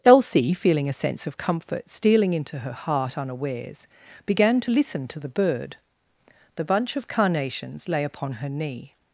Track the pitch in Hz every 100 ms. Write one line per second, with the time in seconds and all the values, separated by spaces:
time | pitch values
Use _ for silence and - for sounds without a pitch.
0 | 247 262 - 147 123 180 185 151 143 135
1 | 143 - - - - 165 - 175 - -
2 | 214 220 196 170 147 143 123 - - 143
3 | 131 147 135 127 143 120 123 - - _
4 | - - - 202 214 247 240 240 285 151
5 | 131 156 139 160 190 123 139 - _ _
6 | _ _ _ _ _ - 156 196 240 277
7 | - - 196 165 135 - 131 147 - 160
8 | 147 - 139 113 139 143 151 120 139 _
9 | _